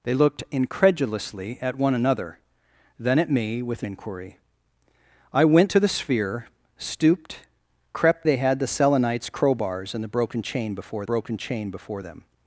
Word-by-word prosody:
They 125 - -1
looked 145 +2 +3
incredulously 130 - 0
at 130 +1 -3
one 135 0 +2
another, 130 +2 -1 0.6
then 125 +5 +3
at 170 - +1
me 120 -4 -1
with 120 -1 -6
a - - -3
inquiry. 95 -2 -10 0.9
I 145 +4 +6
went 170 +5 +7
to 200 - +5
the 205 - +4
sphere, 115 - -2 0.3
stooped, 155 - 0 0.5
crept 165 -1 +2
they 155 -3 +3
had 135 +1 +1
the 135 - -1
Selenites' 125 -5 +2
crowbars 105 -8 -1
and 110 -1 -5
the - - -7
broken 115 +1 -2
chain 110 -2 -4
before 100 +1 -8
broken 115 +1 -3
chain 105 -2 -6
before 100 +1 -9
them. 85 -3 -15
120 Hz, 160 wpm, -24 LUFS, 110-140 Hz, 0.9 s, went